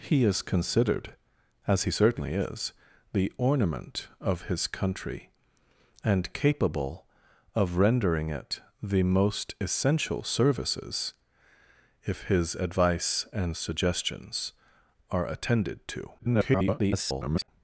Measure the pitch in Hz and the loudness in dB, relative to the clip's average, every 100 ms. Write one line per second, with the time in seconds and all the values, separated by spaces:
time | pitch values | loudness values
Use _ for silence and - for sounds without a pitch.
0 | - 143 113 92 - 92 85 110 123 58 | 2 4 4 2 0 -2 2 2 2 0
1 | - - _ _ _ _ - 95 - - | -4 -20 _ _ _ _ -2 0 0 2
2 | 107 - 69 87 - - - - _ _ | 2 2 -4 -2 -4 -6 -10 -12 _ _
3 | _ 98 92 - 127 143 92 65 - - | _ -2 -2 0 0 2 0 -2 -8 -12
4 | - _ - 90 - 87 - - 98 92 | -12 _ -2 -2 -2 -4 -4 -2 -2 -2
5 | - 64 - _ _ _ _ _ _ _ | -6 -8 -12 _ _ _ _ _ _ _
6 | 113 95 87 - 143 143 92 73 69 85 | 2 2 0 0 0 2 0 0 -4 -6
7 | _ _ _ _ _ 110 92 87 101 123 | _ _ _ _ _ 0 0 4 4 4
8 | 101 80 78 73 - - - _ 101 98 | 2 2 0 -6 -6 -12 -12 _ 0 2
9 | 92 92 101 - - - 92 - 131 156 | 4 4 4 0 -10 -8 -6 0 0 0
10 | - - - - 135 123 - - - - | -2 -4 -4 2 2 2 -4 -6 -6 -8
11 | - _ _ _ _ _ _ _ _ _ | -8 _ _ _ _ _ _ _ _ _
12 | - 92 - 95 85 - 90 95 90 85 | -6 -6 0 2 2 -2 -2 2 2 2
13 | - - - 110 87 80 - 80 90 87 | -2 -4 -4 -4 -4 -4 -6 -2 0 0
14 | - 50 - - - _ _ _ _ _ | -6 -8 -10 -10 -10 _ _ _ _ _
15 | _ 90 73 - - 117 82 - - - | _ -2 -2 -4 0 0 0 -6 -12 -12
16 | - - 117 117 - 190 95 - 101 101 | -12 -6 0 2 4 2 2 2 2 2
17 | - 67 - 80 - _ | -2 -4 -2 -2 -4 _